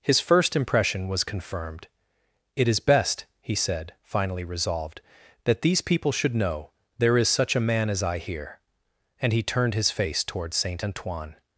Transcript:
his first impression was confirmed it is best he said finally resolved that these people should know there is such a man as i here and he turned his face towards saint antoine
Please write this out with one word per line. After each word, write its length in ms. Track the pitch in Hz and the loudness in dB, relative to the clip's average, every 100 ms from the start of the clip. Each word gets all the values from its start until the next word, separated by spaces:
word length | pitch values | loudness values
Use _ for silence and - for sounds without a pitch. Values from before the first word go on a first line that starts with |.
his 180 | - 131 | 4 2
first 360 | - 175 170 | 6 4 4
impression 520 | 156 127 120 104 98 95 | 0 2 2 2 -2 -4
was 160 | 95 | -2
confirmed 640 | - 98 - 90 80 80 - _ _ _ _ _ _ | -2 -6 -6 -6 -6 -10 -18 _ _ _ _ _ _
it 120 | - 117 | 0 2
is 120 | 110 | 2
best 460 | - 143 98 - - _ | 4 4 4 -6 -10 _
he 140 | - | -6
said 400 | 107 - 82 82 _ | -2 -2 -4 -6 _
finally 420 | _ 107 95 90 | _ -2 -2 -4
resolved 560 | 87 87 92 82 78 - _ - - _ | -6 -4 -4 -4 -6 -12 _ -20 -20 _
that 180 | - 113 | 0 2
these 200 | 165 180 | 2 0
people 300 | - 170 151 | 2 0 2
should 220 | - 139 | 0 0
know 380 | 117 95 78 78 _ _ - | 0 0 -2 -10 _ _ 0
there 220 | 117 120 | 4 4
is 100 | 113 | 4
such 260 | - 131 | 2 0
a 120 | 127 117 | 0 2
man 200 | 113 110 | 0 0
as 140 | 98 | 0
i 160 | 92 87 | -2 -4
here 420 | - 80 73 - _ _ _ _ _ _ | -6 -8 -8 -16 _ _ _ _ _ _
and 100 | 123 | 0
he 120 | 113 | 0
turned 320 | - 127 123 | 0 0 0
his 160 | 107 - | 2 0
face 320 | - 90 78 | 0 -2 -2
towards 340 | - 95 82 - | -4 -6 -4 -4
saint 280 | 92 87 | -4 -4
antoine 500 | 104 - 95 85 78 - _ | -4 -6 -8 -8 -10 -14 _